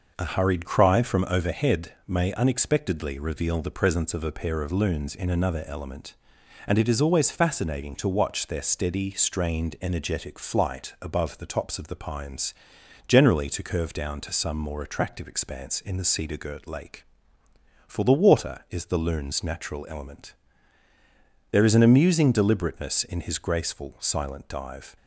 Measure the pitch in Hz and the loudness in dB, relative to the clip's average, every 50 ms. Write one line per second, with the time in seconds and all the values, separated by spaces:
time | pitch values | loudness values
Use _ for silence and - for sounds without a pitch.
0 | _ _ _ - 85 - - - 92 95 92 87 87 - - - 101 92 92 113 | _ _ _ -8 -6 -4 0 2 2 2 2 0 -2 -2 4 6 8 8 8 6
1 | 123 - - 92 90 - 92 92 82 87 80 - - 139 101 82 82 - - _ | 4 2 2 0 2 2 0 0 0 0 -2 0 0 0 0 0 -2 -12 -18 _
2 | _ - 92 90 87 95 - - 120 131 127 127 - - 151 147 151 - 85 76 | _ -2 0 0 0 0 0 2 0 0 2 0 0 0 0 0 0 -2 -4 -2
3 | 73 71 69 69 73 80 78 - 85 82 85 82 76 - - - - 95 80 87 | -4 -6 -6 -4 -4 -4 -2 -2 0 0 0 0 -2 -4 -2 2 2 2 2 2
4 | 82 - - 80 78 78 - - - 85 80 78 73 73 87 98 107 98 85 73 | -2 -2 -4 -4 -4 -4 -6 -4 -4 -4 -2 -2 -4 -2 0 0 0 0 0 -2
5 | 73 71 - - 92 90 87 85 92 92 82 78 - - 71 73 71 67 65 - | -4 -6 -6 -4 -2 -2 0 0 0 0 -2 -4 -6 -8 -10 -10 -10 -10 -12 -12
6 | - - - _ _ - _ _ _ _ - - - - 104 107 110 117 117 107 | -14 -18 -20 _ _ -20 _ _ _ _ -20 -16 -4 0 2 2 4 2 2 2
7 | 147 160 175 165 139 - - - 170 165 - - 92 80 73 69 73 71 69 - | 2 4 4 2 2 0 0 0 0 0 0 -2 -4 -2 -2 -4 -6 -8 -8 -4
8 | - 98 92 104 92 - - - - - 78 73 - - - - 95 90 87 98 | -4 -2 0 0 0 0 -2 -8 -6 -6 -6 -6 -4 -4 -4 -2 -2 -2 0 -2
9 | 98 98 - - - - - 92 87 85 82 80 82 80 - - - 90 90 82 | -4 -4 -2 -2 -2 -2 0 -2 0 0 0 -2 -2 -4 -6 -6 -4 -2 -2 -2
10 | 73 - 82 78 - 76 - - - - - 110 87 69 65 65 - - - _ | -2 -2 -4 -4 -6 -10 -14 -14 -12 -2 0 0 0 0 -2 -10 -14 -16 -16 _
11 | - 82 80 90 85 82 - - - - - 110 - - - - 78 - - - | -12 -4 -2 -2 -2 -2 -4 -12 -14 -4 -4 -4 -4 -4 -10 -10 -8 -10 -10 -10
12 | - - 76 71 71 69 67 - - - - _ - - - - - - - - | -8 -8 -8 -8 -10 -10 -8 -8 -8 -8 -8 _ -20 -20 -20 -20 -20 -20 -20 -20
13 | _ - 120 127 147 127 87 76 71 71 - - - - - 87 82 78 - 80 | _ 6 6 8 8 8 6 4 0 -4 -6 -8 -8 -4 -2 -2 -2 -2 -4 -6
14 | 76 73 73 71 - - - - - 85 76 78 76 73 73 73 73 - - - | -6 -6 -8 -8 -10 -8 -6 -4 -4 -4 -4 -4 -4 -4 -6 -8 -8 -8 -4 -4
15 | 87 - - - 82 73 - - - - 71 65 67 67 - - - 101 92 92 | -4 -4 -4 -14 -14 -8 -8 -8 -6 -6 -10 -12 -8 -8 -10 -8 -6 -6 -6 -2
16 | 90 - - - 80 73 76 73 - 76 73 73 - 78 78 73 69 - - - | -2 -2 -2 -2 -4 -6 -6 -8 -8 -10 -10 -10 -12 -10 -10 -10 -12 -14 -20 -20
17 | _ _ _ _ _ _ _ _ _ _ _ _ _ _ _ _ _ _ - - | _ _ _ _ _ _ _ _ _ _ _ _ _ _ _ _ _ _ -4 0
18 | 98 110 135 151 190 208 160 - - 71 65 - - _ - 87 - _ 90 85 | 4 4 4 6 8 8 8 6 4 -8 -10 -12 -14 _ -8 -8 -4 _ -2 0
19 | 82 85 82 78 69 69 69 - - 82 80 - - - 78 73 76 80 78 76 | 0 0 -2 -2 -4 -4 -6 -4 -4 -4 -6 -6 -8 -10 -8 -10 -10 -10 -10 -10
20 | 69 71 71 - - - - _ _ _ _ _ _ _ _ _ _ _ _ _ | -10 -12 -16 -18 -20 -20 -20 _ _ _ _ _ _ _ _ _ _ _ _ _
21 | _ _ _ _ _ _ _ _ _ _ - 104 110 110 104 117 117 117 123 135 | _ _ _ _ _ _ _ _ _ _ 4 4 6 8 8 8 10 10 10 8
22 | 165 185 175 160 156 135 113 107 101 101 113 92 87 78 - - 73 69 - - | 8 6 4 4 4 4 4 4 4 4 2 2 0 -4 -4 -6 -8 -4 -4 -4
23 | - - - 87 - - 80 - - 92 85 82 80 - - - 71 69 - - | -4 -4 -6 -6 -4 -4 -6 -4 -2 -2 -2 -2 -2 -6 -8 -10 -12 -12 -12 -8
24 | - - - 82 73 67 67 69 - _ - 69 67 65 65 69 - - - _ | -6 -4 -4 -4 -4 -4 -8 -12 -12 _ -10 -10 -10 -10 -14 -14 -16 -20 -20 _
25 | _ | _